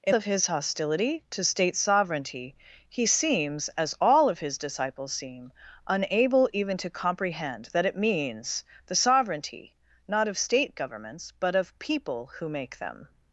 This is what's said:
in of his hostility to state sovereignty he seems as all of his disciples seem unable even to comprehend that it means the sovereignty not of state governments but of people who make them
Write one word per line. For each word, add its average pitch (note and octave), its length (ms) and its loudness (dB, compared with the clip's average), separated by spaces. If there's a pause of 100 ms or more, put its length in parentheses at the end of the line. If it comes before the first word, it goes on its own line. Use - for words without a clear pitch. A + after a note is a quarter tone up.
in G3 120 4
of G#3+ 120 4
his G3 220 2
hostility E3 840 -2
to F#3+ 120 -4
state F3+ 320 2
sovereignty D3+ 760 0 (340)
he A#3 200 0
seems D3+ 640 0
as - 280 -4
all C4 300 6
of F#3 120 0
his C#3+ 180 -4
disciples C#3 560 -6
seem B2+ 360 -10 (380)
unable A#3+ 640 4
even G3 240 0
to F3+ 140 -6
comprehend D#3+ 840 -4
that F3+ 140 4
it F#3+ 100 0
means D3 720 -2 (200)
the F#3 100 -6
sovereignty A3+ 800 0 (320)
not G#3+ 180 2
of G3 100 -4
state - 380 0
governments A#2 640 -8
but F3+ 160 0
of - 240 0
people C3+ 580 -4
who D#3+ 120 -6
make C#3 300 -8
them B1 280 -10 (240)